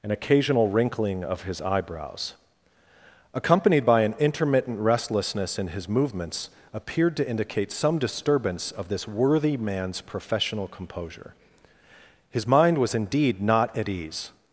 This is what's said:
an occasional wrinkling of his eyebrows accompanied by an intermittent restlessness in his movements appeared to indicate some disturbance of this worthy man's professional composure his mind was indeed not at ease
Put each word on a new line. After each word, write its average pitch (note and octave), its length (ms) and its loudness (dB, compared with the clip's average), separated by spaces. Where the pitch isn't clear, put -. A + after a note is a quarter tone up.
an G#2 80 -6
occasional C3+ 560 2
wrinkling G#2 560 0
of F2+ 200 -6
his F#2 180 -6
eyebrows F2 720 -4
accompanied E3+ 520 4
by A#2 180 6
an G#2+ 160 2
intermittent C3+ 640 0
restlessness G#2+ 800 0
in F#2+ 100 -4
his F2 200 -8
movements G#2 600 -2
appeared E3 440 -2
to C3 120 -2
indicate A2 420 -2
some D#3 280 0
disturbance A2+ 720 -2
of G2+ 180 -8
this G2 180 -4
worthy C#3+ 500 2
man's F#2+ 440 -4
professional G2 680 -4
composure - 680 -12
his A2 160 -4
mind D#3 300 6
was B2 180 2
indeed A2+ 460 0
not A2 360 2
at G#2+ 120 -2
ease E2 420 -8